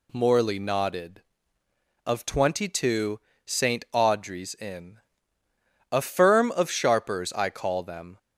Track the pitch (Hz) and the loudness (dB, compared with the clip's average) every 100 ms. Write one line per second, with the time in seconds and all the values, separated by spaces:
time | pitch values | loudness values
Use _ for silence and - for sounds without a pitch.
0 | _ 123 120 123 110 98 101 101 98 90 | _ 0 4 4 2 -2 -2 0 0 -4
1 | 85 95 _ _ _ _ _ _ _ _ | -12 -18 _ _ _ _ _ _ _ _
2 | - 120 - 143 139 - 208 - 127 113 | -4 -4 -2 2 2 0 -6 -2 0 0
3 | 107 107 _ _ - - 127 120 - 120 | -2 -6 _ _ -8 -2 0 -2 -2 2
4 | 113 104 101 90 95 - 107 90 87 110 | 2 2 -4 -10 -10 -10 -10 -12 -16 -20
5 | _ _ _ _ _ _ _ _ _ 131 | _ _ _ _ _ _ _ _ _ -4
6 | - - 185 214 240 175 170 - 135 113 | -2 4 6 6 2 -2 -2 0 2 2
7 | - 95 90 - 98 - 95 92 90 85 | 0 -6 -4 -2 -4 -2 -4 -4 -6 -14
8 | 87 95 _ | -14 -20 _